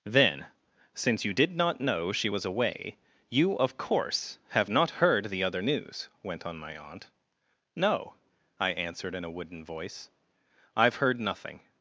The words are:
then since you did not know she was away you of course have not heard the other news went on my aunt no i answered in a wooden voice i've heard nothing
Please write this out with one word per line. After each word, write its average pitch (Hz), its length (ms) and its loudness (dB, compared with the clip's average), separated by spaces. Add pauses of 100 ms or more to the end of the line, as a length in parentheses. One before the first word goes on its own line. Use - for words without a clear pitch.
then 104 440 4 (460)
since - 300 0
you 101 100 -2
did 170 220 2
not 170 240 0
know 95 320 0
she 107 180 -2
was 98 180 -2
away 101 520 -2 (320)
you 165 280 2
of 131 200 0
course - 640 -2 (100)
have 104 220 2
not 147 320 2
heard 110 280 4
the 95 140 0
other 92 200 0
news - 460 -4 (140)
went 87 220 -6
on 85 120 -6
my 78 200 -10
aunt 76 300 -14 (680)
no 185 400 0 (440)
i 95 120 2
answered 87 440 -4
in 87 100 -6
a 82 60 -6
wooden 85 340 -10
voice 85 460 -10 (640)
i've 120 220 6
heard 127 220 2
nothing 92 420 -4 (200)